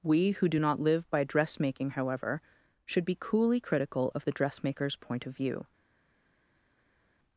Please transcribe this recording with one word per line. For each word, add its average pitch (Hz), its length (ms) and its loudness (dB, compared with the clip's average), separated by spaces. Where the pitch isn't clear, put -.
We 170 280 4
who 190 180 2
do 160 100 2
not 151 220 2
live 156 300 2
by 147 120 2
dressmaking, 139 680 0
however, 131 500 -4
should 180 200 0
be 175 140 -2
coolly 233 420 0
critical 135 540 -2
of - 100 -6
the 143 80 0
dressmaker's 139 640 -2
point - 300 -8
of 131 100 -10
view. 131 300 -4